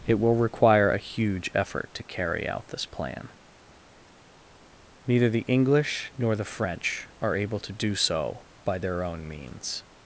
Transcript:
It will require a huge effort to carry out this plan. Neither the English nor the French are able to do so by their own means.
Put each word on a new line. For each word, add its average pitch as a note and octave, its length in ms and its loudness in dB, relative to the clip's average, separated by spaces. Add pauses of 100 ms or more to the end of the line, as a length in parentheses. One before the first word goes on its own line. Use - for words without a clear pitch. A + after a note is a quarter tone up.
It A2+ 120 4
will A#2 160 4
require A2 560 6
a - 260 -4
huge G2+ 360 0
effort - 400 -2
to - 100 -10
carry E2 460 -4
out - 220 -6
this - 160 -8
plan. - 420 -8 (1800)
Neither A#2+ 220 6
the A2 180 0
English C3 720 2
nor A#2 180 2
the G#2 100 -4
French - 640 -4 (140)
are G2+ 140 0
able G#2 240 -2
to - 140 -10
do G#2 220 -2
so D#2+ 460 -2 (240)
by F#2 120 -2
their F2+ 260 -2
own E2 240 -8
means. - 560 -10 (220)